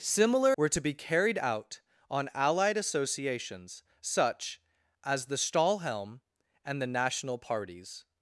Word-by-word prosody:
Similar 260 +5 +5
were 155 - +3
to 170 +3 +2
be 150 -1 -2
carried 170 +10 +2
out 110 -1 -3 0.3
on 140 0 -3
allied 185 +10 +3
associations 135 - -3 0.2
such, - - 0 0.4
as 135 -2 -1
the 140 - -4
Stahlhelm 150 - 0 0.4
and 140 -1 -5
the 130 - -1
national 125 +1 -1
parties. 100 -7 -8
140 Hz, 125 wpm, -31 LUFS, 125-170 Hz, 0.4 s, Similar